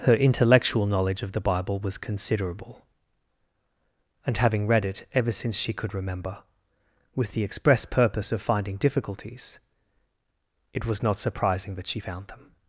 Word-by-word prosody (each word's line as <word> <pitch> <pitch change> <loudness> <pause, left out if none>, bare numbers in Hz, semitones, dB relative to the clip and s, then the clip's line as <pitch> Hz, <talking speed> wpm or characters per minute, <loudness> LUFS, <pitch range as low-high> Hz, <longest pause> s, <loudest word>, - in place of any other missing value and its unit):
Her 120 - +7
intellectual 125 -3 +5
knowledge 95 -1 -1
of 95 - -7
the - - -3
Bible 95 0 -1
was 100 -1 -3
considerable; 100 -3 -3 1.4
and - - -1
having 110 -3 +2
read 115 -1 +3
it 95 0 -6
ever 120 -3 +2
since 115 -1 0
she 115 +1 +3
could 110 -2 -7
remember, 95 0 -7 0.8
with 120 -6 -3
the 110 - -2
express 120 +5 +4
purpose 110 -4 +1
of 115 -3 -2
finding 100 -3 -2
difficulties, 125 -2 -2 1.1
it 110 - -5
was 110 -1 -3
not 105 -3 +1
surprising 95 -2 -1
that 90 0 -11
she 110 - 0
found 100 -3 -9
them. - - -20
105 Hz, 150 wpm, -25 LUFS, 95-115 Hz, 1.4 s, Her